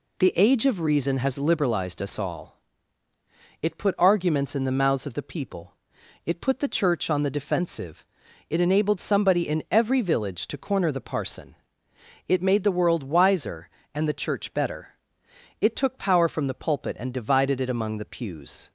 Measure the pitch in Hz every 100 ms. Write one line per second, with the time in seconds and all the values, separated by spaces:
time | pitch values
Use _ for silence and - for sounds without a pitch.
0 | _ _ 185 - 220 254 262 190 160 147
1 | 131 135 135 135 147 165 135 104 92 -
2 | 98 - 95 82 76 _ _ _ _ _
3 | _ _ _ _ - _ 165 - 202 -
4 | 180 208 180 147 139 139 131 131 135 135
5 | 139 120 - 170 131 85 85 _ _ _
6 | - _ - 233 - 262 262 - 185 175
7 | - 147 147 139 - 147 180 - 87 -
8 | _ _ _ - _ 170 175 196 202 202
9 | - 208 190 175 165 151 - 208 220 262
10 | 180 131 104 90 - - - 196 175 135
11 | - 120 95 - 73 - _ _ _ _
12 | - - - 180 185 202 190 180 175 170
13 | 135 165 190 190 104 82 - _ _ 147
14 | 156 151 - 135 - - 127 80 - _
15 | _ _ _ - - _ 214 - 262 _
16 | - 180 170 - 139 - - 147 110 -
17 | 127 123 110 135 135 131 127 120 110 107
18 | 104 - 110 80 67 - -